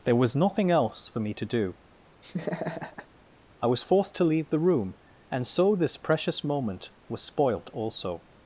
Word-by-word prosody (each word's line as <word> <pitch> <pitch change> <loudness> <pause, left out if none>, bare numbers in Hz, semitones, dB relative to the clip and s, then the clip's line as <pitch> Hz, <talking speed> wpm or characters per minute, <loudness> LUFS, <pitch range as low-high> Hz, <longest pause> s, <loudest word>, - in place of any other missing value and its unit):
There 120 - +4
was 125 0 +3
nothing 190 +3 +3
else 120 -10 +2
for - - -7
me 105 -1 -3
to - - -6
do. 105 -5 -2 1.9
I 120 - +1
was 120 0 +2
forced 195 +1 +3
to 180 - +2
leave 160 -1 +1
the 155 - +1
room. 150 - +2 0.3
And 130 -2 -3
so 190 - +5
this 160 -8 +2
precious 160 +1 0
moment 135 -11 -4 0.2
was - - -5
spoilt - - 0
also. 95 -6 -5
140 Hz, 165 wpm, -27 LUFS, 110-175 Hz, 1.9 s, so